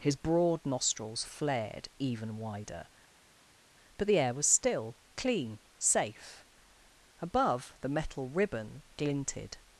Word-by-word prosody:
His 145 Hz, -2 st, +2 dB
broad 165 Hz, +3 st, +2 dB
nostrils 115 Hz, -4 st, 0 dB
flared 130 Hz, -8 st, -4 dB
even 110 Hz, -5 st, -4 dB
wider. 105 Hz, -2 st, -9 dB, 1.1 s
But 205 Hz, -, -2 dB
the 205 Hz, -, +6 dB
air 125 Hz, -2 st, +2 dB
was 145 Hz, +1 st, +3 dB
still, 115 Hz, -, +5 dB, 0.2 s
clean, 135 Hz, -, -1 dB, 0.2 s
safe. -, -, +2 dB, 0.7 s
Above, 170 Hz, -, 0 dB
the 130 Hz, -, -5 dB
metal 140 Hz, -3 st, -4 dB
ribbon 135 Hz, -, -2 dB
glinted. 140 Hz, -2 st, -3 dB
135 Hz, 110 wpm, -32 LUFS, 115-165 Hz, 1.1 s, the